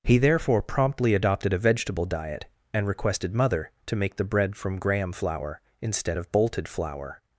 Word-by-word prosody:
He 120 - +7
therefore 140 -5 +4
promptly 135 -4 +2
adopted 100 0 +2
a 90 - +1
vegetable 115 -6 +2
diet 80 -4 -6 0.3
and 105 -2 0
requested 100 -1 -2
mother 125 - +1
to - - -3
make 100 -2 -1
the 105 - -1
bread 100 0 +1
from 95 -2 -5
graham 100 -1 0
flour 80 -6 -5 0.2
instead 105 -6 -1
of 85 0 -7
bolted 110 +2 +1
flour. 70 -3 -7
100 Hz, 170 wpm, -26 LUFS, 90-115 Hz, 0.3 s, He